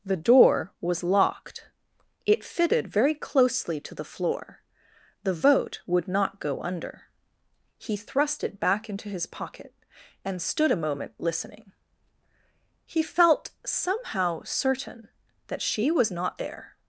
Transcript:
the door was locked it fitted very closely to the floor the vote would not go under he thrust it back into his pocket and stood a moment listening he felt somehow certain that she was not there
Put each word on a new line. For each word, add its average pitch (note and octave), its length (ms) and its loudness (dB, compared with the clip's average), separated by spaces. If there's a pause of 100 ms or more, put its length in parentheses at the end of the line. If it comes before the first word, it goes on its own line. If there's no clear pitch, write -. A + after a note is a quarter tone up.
the F#3+ 140 -2
door F#3 640 6
was F3 220 -2
locked - 640 0 (580)
it A3 180 2
fitted F#3 440 0
very C4 260 2
closely B3 680 0
to - 120 -14
the D#3 100 -8
floor - 580 -6 (640)
the F#3+ 100 0
vote G#3 520 2
would F3 220 0
not G3 320 0
go - 220 -4
under - 420 -6 (720)
he - 180 -4
thrust - 480 -2
it - 160 -6
back G3+ 300 -2
into G3 200 -8
his F#3+ 160 -6
pocket - 480 -12 (520)
and F#3 160 -4
stood D4+ 300 0
a A3 40 4
moment D#3 440 -4
listening - 520 -6 (1160)
he D#4+ 180 -2
felt - 480 2 (140)
somehow G#3 760 -4
certain - 680 -4 (380)
that - 140 -6
she B3 300 0
was C4+ 180 2
not F3 280 -4
there - 380 -10 (120)